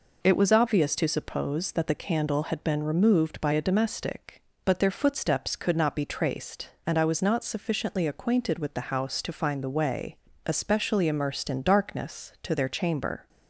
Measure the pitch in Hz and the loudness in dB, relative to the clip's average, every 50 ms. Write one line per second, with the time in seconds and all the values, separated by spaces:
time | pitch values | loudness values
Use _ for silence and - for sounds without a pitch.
0 | _ _ _ _ _ 190 190 - 196 190 214 220 240 226 - 190 151 147 - - | _ _ _ _ _ 4 4 4 4 4 6 4 4 4 4 2 2 2 0 0
1 | 165 151 - 156 - - - 143 139 143 143 160 185 - - - 160 - 151 - | 0 0 0 -2 -4 -2 -4 -4 -2 -2 -2 -2 -4 -2 -2 -2 0 0 -2 -4
2 | - - 160 156 151 143 143 147 156 - - 151 _ 165 151 147 151 151 156 170 | -2 -2 0 0 2 0 0 -2 0 -2 -6 -2 _ -2 0 0 0 0 2 4
3 | 196 226 214 165 156 160 - - - 147 147 156 156 190 185 208 226 220 - - | 4 6 6 4 2 0 -2 -4 -2 0 0 2 2 2 2 2 0 0 -4 -6
4 | - - - - _ - - - _ _ _ _ _ - 185 - 202 190 - - | -6 -8 -8 -8 _ -20 -20 -20 _ _ _ _ _ 0 2 4 2 0 2 2
5 | - 285 277 - - - 143 131 - - - - - 180 165 165 160 147 - 156 | 0 0 0 2 0 0 0 0 -2 -6 -8 -4 -2 0 2 2 0 0 0 -2
6 | 143 - - - 165 143 - - - - - - - - _ _ _ 170 165 160 | -4 -4 -2 -2 -2 -2 -2 -4 -10 -14 -14 -16 -16 -18 _ _ _ 0 2 2
7 | 160 160 165 - 185 196 220 233 - - - 202 - - 214 - - 196 _ 190 | 2 2 2 2 2 0 0 0 -4 -6 -8 -6 -4 -4 -4 -2 -4 -4 _ -2
8 | 170 151 - - - 233 240 254 240 - 165 - 156 139 _ - - - 135 131 | -2 -2 -4 -4 -2 0 0 0 0 0 -2 -2 -2 -4 _ -6 -6 -2 -2 -2
9 | 135 135 - - - - 160 - 160 147 143 139 135 131 135 156 156 139 120 107 | -2 -4 -6 -6 -6 -8 -4 -2 -2 -2 -2 -2 -4 -2 -2 0 0 0 -2 -4
10 | - - - _ _ - - _ _ - 156 - - - 208 214 - - 226 202 | -6 -8 -12 _ _ -20 -20 _ _ -4 -4 -2 0 0 0 0 0 0 0 2
11 | 175 156 151 147 143 139 135 - - - 131 131 131 180 196 208 196 - - - | 2 2 2 0 -2 -2 -4 -6 -4 -4 -4 0 4 4 4 4 4 0 -6 -8
12 | - 156 - - - - - _ - - 165 151 131 131 - - 185 170 165 143 | -8 -8 -10 -14 -16 -18 -20 _ -6 -4 -2 -2 0 -2 -2 -2 0 0 0 0
13 | - - - - - _ _ _ _ | -2 -4 -4 -6 -12 _ _ _ _